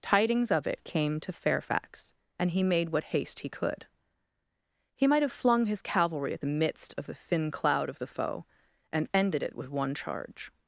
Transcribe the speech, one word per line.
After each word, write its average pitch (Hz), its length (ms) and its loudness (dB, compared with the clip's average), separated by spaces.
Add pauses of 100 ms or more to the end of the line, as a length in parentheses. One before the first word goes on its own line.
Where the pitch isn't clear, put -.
Tidings 226 500 2
of 156 160 2
it - 160 -4
came 151 360 0
to 180 120 -8
Fairfax - 800 -4 (260)
and 180 120 2
he 185 120 2
made 170 260 2
what 160 160 0
haste - 360 -2
he 139 80 -6
could. - 360 -4 (1080)
He 277 120 4
might 294 140 6
have 277 100 0
flung 240 340 4
his 208 160 -2
cavalry 165 520 0
at 165 100 -6
the 139 60 -4
midst 151 500 -2
of 147 100 -8
the 156 80 -8
thin 156 360 0
cloud 143 380 0
of 139 100 -10
the 139 80 -4
foe - 380 -4 (460)
and 156 220 0
ended 190 300 2
it - 120 -6
with 131 140 -8
one 135 260 -2
charge. - 560 -8 (160)